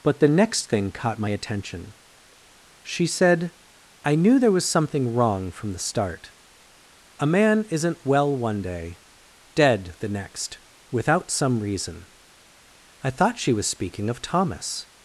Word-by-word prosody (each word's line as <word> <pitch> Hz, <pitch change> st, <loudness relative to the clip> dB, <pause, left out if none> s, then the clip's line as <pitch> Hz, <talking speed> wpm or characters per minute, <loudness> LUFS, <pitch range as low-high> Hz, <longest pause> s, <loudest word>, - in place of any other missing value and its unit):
"But 145 Hz, 0 st, +1 dB
the 150 Hz, -, +7 dB
next 205 Hz, +9 st, +3 dB
thing 100 Hz, -4 st, 0 dB
caught 110 Hz, -2 st, -4 dB
my 105 Hz, -1 st, -2 dB
attention. 100 Hz, -1 st, -7 dB, 0.9 s
She 175 Hz, -, -2 dB
said, 175 Hz, 0 st, +3 dB, 0.5 s
'I 145 Hz, 0 st, +3 dB
knew 225 Hz, -, +6 dB
there 235 Hz, -4 st, +5 dB
was 180 Hz, -2 st, +2 dB
something 145 Hz, -7 st, +1 dB
wrong 100 Hz, -7 st, +1 dB
from 100 Hz, +3 st, -9 dB
the 90 Hz, -, -10 dB
start. -, -, -4 dB, 0.9 s
A 145 Hz, -, 0 dB
man 215 Hz, +6 st, +4 dB
isn't 165 Hz, -2 st, -2 dB
well 140 Hz, +1 st, +3 dB
one 110 Hz, -5 st, -3 dB
day, 85 Hz, -2 st, -9 dB, 0.6 s
dead 110 Hz, -, +3 dB
the 110 Hz, -, -5 dB
next, 100 Hz, -2 st, -7 dB, 0.3 s
without 150 Hz, +9 st, +1 dB
some 130 Hz, -5 st, +1 dB
reason.' 100 Hz, -3 st, -6 dB, 1.0 s
I 135 Hz, -, -1 dB
thought 185 Hz, -, +1 dB
she 145 Hz, -, +1 dB
was 105 Hz, -4 st, 0 dB
speaking 100 Hz, +2 st, -3 dB
of 120 Hz, +5 st, -6 dB
Thomas." 180 Hz, 0 st, -2 dB
130 Hz, 150 wpm, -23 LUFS, 105-170 Hz, 1.0 s, the